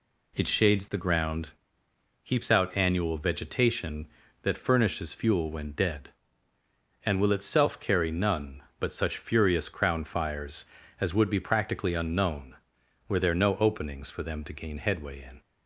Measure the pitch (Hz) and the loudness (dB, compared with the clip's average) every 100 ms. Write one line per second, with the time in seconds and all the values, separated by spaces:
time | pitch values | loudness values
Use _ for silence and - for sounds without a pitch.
0 | _ _ _ - 92 - 107 101 98 95 | _ _ _ -4 -2 4 4 4 0 -4
1 | 92 85 80 80 80 _ _ _ _ _ | 0 2 2 -2 -6 _ _ _ _ _
2 | _ _ - 123 - 107 90 101 92 90 | _ _ -4 -4 4 4 4 2 2 2
3 | 85 80 87 80 78 - 123 - 80 76 | 0 0 0 -2 -4 2 2 2 -6 -6
4 | 76 - _ _ 98 90 - 127 107 - | -10 -16 _ _ -4 -2 2 4 4 0
5 | 87 - 113 95 78 78 73 73 92 71 | -8 -2 0 2 0 -4 -6 0 0 -2
6 | - _ _ _ _ _ _ _ _ _ | -12 _ _ _ _ _ _ _ _ _
7 | - 98 101 101 - 156 143 - - 95 | -2 2 2 0 0 2 2 -2 -2 0
8 | 82 82 104 80 71 69 - _ 87 - | 0 0 0 -2 -6 -14 -20 _ -6 -2
9 | 90 - - 113 101 85 - - 95 82 | -4 -4 -2 2 4 2 -2 0 0 0
10 | 80 87 78 73 73 - - - - - | -4 -4 -2 -4 -8 -10 -12 -20 -20 -4
11 | 95 92 104 98 - 110 104 - 92 85 | -2 2 2 0 0 0 0 -4 -2 -2
12 | 82 87 95 73 69 - _ _ _ _ | 0 0 0 -2 -10 -20 _ _ _ _
13 | _ 95 87 85 101 95 107 - 76 69 | _ 2 2 4 2 4 2 0 -8 -8
14 | 71 - 78 78 76 78 80 73 104 90 | -10 -8 -6 -6 -8 -10 -8 -4 -2 -2
15 | 71 69 67 64 _ _ | -6 -12 -14 -18 _ _